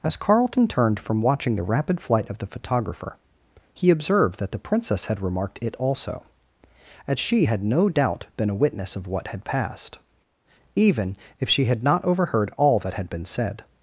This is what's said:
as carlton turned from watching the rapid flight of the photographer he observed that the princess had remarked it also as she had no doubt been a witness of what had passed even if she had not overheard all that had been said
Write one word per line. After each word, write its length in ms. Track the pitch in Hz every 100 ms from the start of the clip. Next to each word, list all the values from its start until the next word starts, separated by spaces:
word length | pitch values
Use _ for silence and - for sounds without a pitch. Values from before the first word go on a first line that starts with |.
as 140 | 156 -
carlton 500 | - 220 247 - 117
turned 340 | - 117 104
from 220 | - 110
watching 340 | 113 139 131 104
the 80 |
rapid 360 | 90 120 156 180
flight 300 | - 110 107
of 80 | 107
the 80 | 101
photographer 720 | - - 123 113 - - - _ _ _ - _
he 160 | - 180
observed 500 | 160 147 202 107 -
that 120 | 98
the 80 | 101
princess 460 | - 226 - 98 -
had 140 | 101
remarked 400 | 95 92 101 -
it 140 | 117 -
also 460 | 131 135 - - _ _ _ _ - _ - - -
as 120 | 135
she 280 | - 233
had 180 | 139 107
no 260 | 104 135 202
doubt 380 | 147 127 - - -
been 140 | 107
a 40 |
witness 420 | 101 143 98 92 98
of 100 | 90
what 220 | 92 -
had 160 | 95
passed 540 | - 139 101 - - - _ _ _ _ _ _ _
even 420 | - 214 127 95 101 - _
if 80 | 127
she 180 | - 123
had 180 | 120
not 200 | 131 175
overheard 480 | - 180 180 113 104 -
all 240 | 147 113
that 140 | 98
had 140 | - 92
been 160 | 85
said 400 | 82 - 107 98 - _